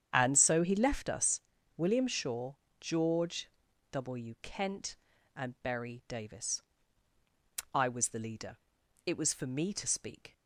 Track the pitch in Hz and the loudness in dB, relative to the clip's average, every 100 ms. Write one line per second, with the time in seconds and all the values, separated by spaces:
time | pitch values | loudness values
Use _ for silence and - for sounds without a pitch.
0 | _ 131 127 143 - 165 175 196 262 277 | _ 4 6 6 6 6 4 4 4 2
1 | - - - - _ _ _ - 175 240 | -2 0 0 -2 _ _ _ -2 2 4
2 | 254 - 143 117 127 - _ _ - 165 | 2 -2 -2 -4 -6 -10 _ _ -2 2
3 | 160 165 170 - - _ _ _ _ 143 | 4 2 0 -4 -10 _ _ _ _ -6
4 | 127 127 117 113 - - 196 196 - - | -4 -8 -8 -12 -10 -4 -4 -2 -8 -10
5 | _ _ _ - 127 131 131 123 120 120 | _ _ _ -8 -8 -4 -4 -2 -4 -10
6 | _ 117 107 98 - - _ _ _ _ | _ -8 -8 -8 -4 -4 _ _ _ _
7 | _ _ _ _ _ - - 143 127 120 | _ _ _ _ _ -14 -2 2 2 2
8 | - 113 113 110 - - _ _ _ _ | -2 -2 -6 -8 -10 -12 _ _ _ _
9 | - 165 151 - 135 131 180 202 123 - | -4 0 0 -2 -4 -2 -2 -2 -2 -4
10 | 110 - - _ | -4 -14 -20 _